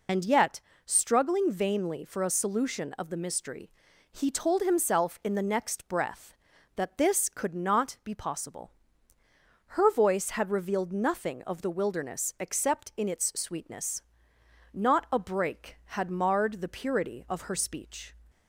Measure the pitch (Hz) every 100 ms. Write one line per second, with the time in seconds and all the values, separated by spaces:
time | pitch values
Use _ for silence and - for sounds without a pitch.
0 | - 190 185 277 170 - _ _ - -
1 | - 233 277 370 381 185 196 208 180 151
2 | - 190 185 - 202 202 262 - 147 -
3 | 165 170 175 - - - - _ _ _
4 | _ - 277 - 330 370 370 349 - 180
5 | 175 - 208 202 196 214 - - - 175
6 | 147 - - _ _ _ _ - 185 -
7 | 320 392 - - 196 175 185 214 269 -
8 | 208 214 156 147 - - 60 _ _ _
9 | _ _ _ _ _ _ _ - 415 415
10 | 208 190 - - 196 202 180 196 180 196
11 | 247 349 170 127 - 170 185 170 202 180
12 | 135 104 - - 185 - 269 302 - -
13 | 208 170 - - - 165 - 117 - -
14 | _ _ _ _ _ - - 190 226 311
15 | - 247 180 190 165 - - - - -
16 | 185 185 185 196 214 208 180 - 269 247
17 | 151 117 - 185 - 190 - 151 - -
18 | - - - _